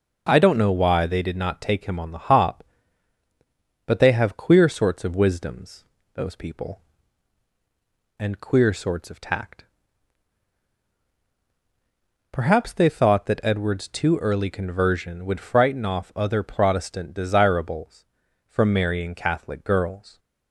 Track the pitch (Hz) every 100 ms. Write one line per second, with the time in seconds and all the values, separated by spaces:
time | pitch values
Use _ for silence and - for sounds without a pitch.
0 | _ _ - 147 190 127 104 92 90 87
1 | 85 92 90 90 90 - - 104 - 87
2 | 82 85 - 123 90 - _ _ _ _
3 | _ _ _ _ _ _ _ _ - 113
4 | 131 117 110 - - 180 165 - 101 87
5 | 92 87 98 87 73 60 92 - _ _
6 | _ - - - 82 - - - _ _
7 | _ _ _ _ _ _ _ _ _ _
8 | _ _ 104 98 - 131 117 95 98 85
9 | - 87 - 87 104 - _ _ _ _
10 | _ _ _ _ _ _ _ _ _ _
11 | _ _ _ _ _ _ _ _ _ _
12 | _ _ _ - 123 226 - - 170 -
13 | 113 101 - 104 110 104 104 98 - -
14 | 151 165 107 101 98 - 95 87 92 90
15 | 87 87 92 92 - 123 131 135 104 95
16 | - - 104 107 98 - 98 95 - 98
17 | 85 90 92 101 101 87 82 80 - _
18 | _ _ _ _ _ - 107 98 90 87
19 | 85 87 87 85 - 73 - 98 87 98
20 | - _ _ _ _